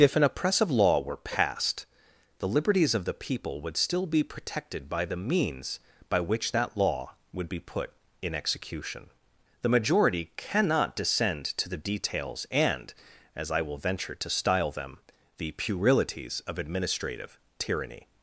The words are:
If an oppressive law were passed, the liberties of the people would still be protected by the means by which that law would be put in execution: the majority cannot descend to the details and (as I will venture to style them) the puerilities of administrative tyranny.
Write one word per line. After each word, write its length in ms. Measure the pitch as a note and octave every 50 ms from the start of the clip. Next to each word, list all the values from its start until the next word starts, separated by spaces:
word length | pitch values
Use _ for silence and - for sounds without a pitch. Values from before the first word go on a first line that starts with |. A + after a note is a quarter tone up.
If 140 | D3 C3+ -
an 80 | D3+ D3+
oppressive 480 | C3+ - - - F#3 F#3+ - A3 F3
law 280 | C#3 A2+ G2+ F2+ D#2+ D2
were 220 | C#2 C#2+ C#2+ -
passed, 640 | _ - - - F2 C#2 A#1+ - - - - - - _ _ _ _ _ _ _ _ _ _ _
the 80 | -
liberties 480 | F#2+ G#2+ D3 D#3 G#3+ F#3+ F#3 E3 B2+ -
of 100 | G#2 F2
the 80 | F2+ E2+
people 480 | - - - C3+ A#2 - - C#2 D2
would 160 | D2 E2 D#2+
still 300 | - - - F3+ F3+ F#3+
be 160 | D#3+ D#3+ D#3 D3
protected 640 | - - - - - - D3+ - _ - D#2+ C#2 C#2
by 160 | - E3+ F2+
the 220 | E2+ F2+ F2 F#2
means 520 | A#2 E3+ F#3 C3 E2 C2+ B1+ B1+ - - - _ _ _ _ - _
by 120 | F#2+ F2+
which 320 | F2 E2+ G#2+ A#2 - -
that 260 | - A#2 A#2+ - -
law 380 | G2+ G2 F2 C#2 C2 B1+ - - _ _ _ -
would 160 | F2 F2 D#2
be 100 | F2+ E2
put 320 | - - - - C2+ - _ _ _ _ _ _
in 120 | - E2+ D#2+
execution: 760 | D2+ - - - - - - - D#2 - - - - - - _ _ _ _ _ _ _ _ _ _
the 140 | - A#2 A#2+
majority 560 | A#2+ G#2+ A#2 D#3+ G3+ F#3+ B2 F2+ E2+ E2 - _
cannot 580 | - - - - G#3 G#3+ D#3+ D#3 D#3 G#2+ C#2 -
descend 520 | - G2 - - - A#2 G2+ E2 D2+ C2+ - -
to 120 | - - F2+
the 80 | F2+
details 680 | D#2+ - G2 G#2 G2+ - - - D#2+ C#2+ C2 A#1+ - - -
and 440 | - C#3 D#3 A#2+ D2 B1+ A1+ - - - - - - - - _ _
(as 160 | - D#2+ D#2
I 100 | D2+ E2
will 160 | D#2+ D2 D2
venture 380 | C#2+ D2 F#2 F#2+ F#2 - - D2+
to 140 | _ - -
style 420 | - - - G#2 F#2 F#2 E2+ D2+
them) 300 | D2 D2 C2+ C2+ C2+ - _ - _ _ _ _ _
the 140 | - F2 D#2
puerilities 920 | - - - - G2+ F2 F#2+ A#2+ C3+ A#2+ E2 - - E2 C2 - - - -
of 120 | - F2 F2+
administrative 840 | E2 D2 F2 F#2+ F#2 E2+ - - - C#2+ A#1+ G#1+ G1+ - - _ _ _ _ _
tyranny. 480 | - - F#2+ D2+ C2+ A#1+ A#1 - - _ _ _